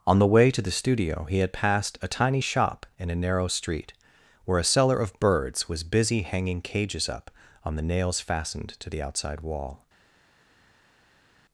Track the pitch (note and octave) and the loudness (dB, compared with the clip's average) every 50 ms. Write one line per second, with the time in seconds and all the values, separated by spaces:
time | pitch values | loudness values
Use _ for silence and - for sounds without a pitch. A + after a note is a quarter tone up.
0 | _ F2+ F#2 G2 G2+ G2+ G#2 A2+ A#2+ C3 C3 - G2 F#2 - - - B2 C3 A2+ | _ 6 6 6 6 8 8 8 8 8 4 0 -2 -2 -4 -2 0 0 2 2
1 | F2+ D#2+ D2+ D#2 E2 D#2 F#2+ F#2+ F#2+ F#2 - - - G#2 G2+ G#2 G2+ - - - | 2 -2 -2 -4 -4 -2 0 0 0 0 -2 -2 0 2 2 2 0 -4 -8 -8
2 | - F#2 - - B2 C3 C3+ C3+ B2+ - - C3 A2 - - - - - _ - | -8 -8 -2 0 0 2 2 0 -2 -2 0 0 0 0 -2 -8 -16 -20 _ -8
3 | F#2 E2+ E2+ F2 F2 F2+ F#2 F#2 F#2 F2+ - - - - E2 D2 - - - _ | -6 -4 -2 -2 0 0 0 0 0 0 -2 -4 -4 -4 -6 -6 -6 -12 -20 _
4 | _ _ _ _ _ _ _ _ _ - F#2 F2 E2+ - - C#3 C3 C3 B2+ A#2 | _ _ _ _ _ _ _ _ _ 0 0 2 2 2 4 4 4 4 2 0
5 | A#2 F#2+ - _ - G#2 F#2 D#2 C2 B1+ - - - - F2 D#2+ E2 E2 - A2 | -2 -4 -2 _ 4 4 4 4 0 -2 -6 -6 -6 -6 -6 -8 -4 0 0 2
6 | A2+ A2 A#2+ A2+ F2+ - - F#2 F#2 F#2 F2+ F2 - - - G2+ G#2 G2+ - D#2+ | 2 2 0 -2 -2 -2 -4 -2 -2 -2 -4 -4 -6 -4 -4 -4 -4 -2 -4 -6
7 | - - B1 - _ - _ - - - - _ _ D#2 D#2 D#2 D#2 E2 F2 F#2 | -6 -6 -6 -10 _ -18 _ -20 -20 -20 -20 _ _ -6 -4 -2 -2 0 0 0
8 | F#2 F2+ F2+ - - - F2 D#2+ D2+ - - D#2 D#2+ - - _ - F2 E2 D#2 | 0 0 -2 -4 -4 -4 -4 -4 -4 -6 -8 -10 -10 -10 -12 _ -12 -8 -8 -6
9 | C#2+ C2+ - - - D2+ D2 D2+ D#2 D#2+ D#2 D2 C#2+ C2 C2+ - _ _ _ _ | -8 -6 -6 -6 -6 -6 -8 -8 -8 -8 -6 -6 -8 -10 -12 -14 _ _ _ _
10 | _ _ _ _ _ _ _ _ _ _ _ _ _ _ _ _ _ _ _ _ | _ _ _ _ _ _ _ _ _ _ _ _ _ _ _ _ _ _ _ _
11 | _ _ _ _ _ _ _ _ _ _ | _ _ _ _ _ _ _ _ _ _